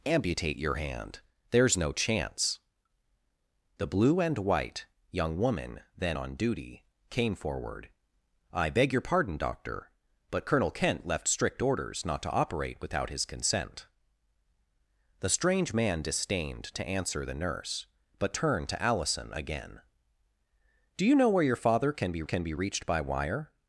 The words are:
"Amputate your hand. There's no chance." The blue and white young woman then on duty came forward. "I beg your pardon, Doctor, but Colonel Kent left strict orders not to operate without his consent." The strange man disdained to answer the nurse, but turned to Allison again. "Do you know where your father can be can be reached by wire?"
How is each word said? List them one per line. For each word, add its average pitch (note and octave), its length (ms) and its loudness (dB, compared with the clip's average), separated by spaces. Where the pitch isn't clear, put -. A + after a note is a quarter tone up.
"Amputate F2+ 520 0
your C#2+ 180 0
hand. C2 460 -6
There's B2 260 6
no D#2 140 2
chance." - 680 -2
The G2+ 100 -2
blue A#2 320 6
and E3 200 0
white F2 460 0
young D#2+ 260 0
woman D#2 460 -2
then E2 220 0
on C2+ 200 -4
duty C2 500 -4
came A#2 260 0
forward. A#1 540 -6
"I E2 160 2
beg B2+ 240 2
your B2+ 80 2
pardon, C#3 360 0
Doctor, A#1 540 -6
but F#2 140 -2
Colonel A2 260 2
Kent C3+ 340 -2
left D#2+ 220 0
strict - 340 0
orders D#2+ 440 -2
not D2 180 -2
to D#2+ 80 -4
operate D2+ 500 -2
without - 280 -4
his C#2 160 -4
consent." - 640 -4
The F#2+ 80 -2
strange F#3 440 2
man G#2+ 280 2
disdained D2+ 640 -4
to - 120 -6
answer F2 380 -4
the C2 80 -6
nurse, - 540 -6
but - 140 0
turned A#2 360 0
to - 120 -6
Allison D#2 520 0
again. B1+ 480 -8
"Do F3+ 100 -2
you C4+ 100 6
know C4 140 6
where F#3 140 6
your B2+ 140 4
father A#2+ 340 4
can G2 220 -2
be E2 100 -4
can F2 220 0
be D#2+ 100 -2
reached F#2+ 320 -2
by E2 160 2
wire?" D2 500 -2